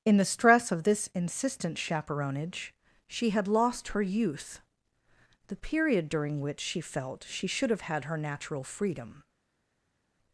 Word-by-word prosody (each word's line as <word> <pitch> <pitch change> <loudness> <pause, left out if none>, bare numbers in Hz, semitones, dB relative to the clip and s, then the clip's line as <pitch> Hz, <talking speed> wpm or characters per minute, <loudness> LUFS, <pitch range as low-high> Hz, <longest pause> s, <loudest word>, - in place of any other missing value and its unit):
In 215 -2 +8
the 195 - +5
stress 235 +4 +7
of 170 -3 -1
this 210 +2 +3
insistent 180 +1 -3
chaperonage 150 0 -4 0.3
she 235 - -1
had 210 -2 +1
lost 235 +4 +2
her 205 - -1
youth 195 -6 -2 0.9
the 200 - -8
period 275 - +1
during 150 -1 -2
which 145 0 -5
she 180 - -2
felt 145 -4 -7
she - - -4
should 265 +8 0
have 220 -5 +1
had 150 -4 -4
her 160 +2 -4
natural 145 -2 -6
freedom. 140 - -6
180 Hz, 145 wpm, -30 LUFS, 150-215 Hz, 0.9 s, In